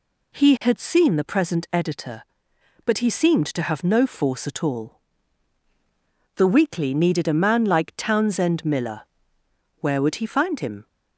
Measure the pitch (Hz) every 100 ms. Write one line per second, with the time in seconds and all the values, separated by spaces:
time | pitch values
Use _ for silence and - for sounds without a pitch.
0 | _ _ _ - 285 262 247 240 - 339
1 | 320 156 147 196 175 170 - 175 160 143
2 | 131 110 - _ _ _ _ _ - 220
3 | 240 - 330 294 147 - 160 156 175 220
4 | 262 - 139 127 - - 160 120 110 _
5 | _ _ _ _ _ _ _ _ _ _
6 | _ _ _ - 190 240 320 - 139 139
7 | 175 175 165 156 202 233 214 165 165 -
8 | - 214 214 190 175 165 156 139 117 107
9 | - _ _ _ _ _ _ _ 147 139
10 | 147 - 220 254 359 302 120 104 - _
11 | _